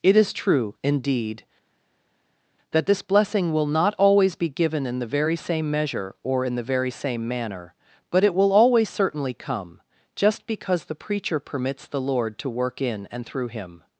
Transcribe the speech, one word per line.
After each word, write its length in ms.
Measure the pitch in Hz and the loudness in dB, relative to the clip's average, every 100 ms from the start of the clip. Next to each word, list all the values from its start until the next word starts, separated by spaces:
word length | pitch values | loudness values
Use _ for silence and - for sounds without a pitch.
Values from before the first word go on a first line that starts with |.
It 120 | 180 | 6
is 180 | 202 208 | 4 4
true, 420 | - - 147 107 - | 0 2 2 0 -2
indeed, 600 | 139 143 135 127 110 110 _ _ _ _ _ _ _ _ _ _ _ _ _ | 0 0 0 -2 -2 -8 _ _ _ _ _ _ _ _ _ _ _ _ _
that 140 | 160 156 | 0 2
this 140 | 196 | 0
blessing 520 | - 202 208 208 175 | 4 2 2 0 0
will 140 | 156 151 | 0 2
not 280 | 156 185 - | 2 0 4
always 380 | 196 202 190 | 4 6 2
be 140 | - 165 | 0 -4
given 360 | 135 160 151 | 0 0 0
in 140 | 131 127 | -2 -4
the 80 | 120 | -2
very 280 | 143 156 | 0 0
same 360 | 165 - 160 151 | -2 -2 -2 0
measure 440 | 151 151 113 95 - | -2 -2 -4 -8 -8
or 220 | 123 131 | -4 -2
in 100 | 127 123 | -2 -4
the 60 | |
very 280 | 117 131 127 | -2 -2 -2
same 360 | - 139 117 113 | -4 -4 -4 -4
manner, 480 | 123 113 95 87 _ _ _ _ | -4 -6 -8 -12 _ _ _ _
but 120 | 180 | 2
it 120 | 196 | 2
will 180 | 175 196 | 2 4
always 360 | 196 247 240 220 | 6 6 4 0
certainly 440 | - 190 151 135 | 0 -2 0 -4
come: 480 | 123 - 117 87 90 _ _ _ | -6 -6 -6 -6 -16 _ _ _
just 300 | - 208 - | 0 0 0
because 400 | - 214 - 180 | -8 -8 -2 -2
the 100 | - | -2
preacher 440 | 151 - 208 - 156 | -12 -4 -4 -2 -4
permits 480 | - 135 127 139 - | -4 -4 -4 -6 -6
the 140 | 139 | -4
Lord 360 | 131 131 113 110 | 0 0 -2 -4
to 100 | 135 | -6
work 320 | 117 123 - | -2 -4 -2
in 260 | 127 107 98 | -4 -4 -8
and 140 | 123 | -10
through 240 | 117 135 123 | -6 -6 -6
him. 340 | 110 92 85 _ | -6 -10 -14 _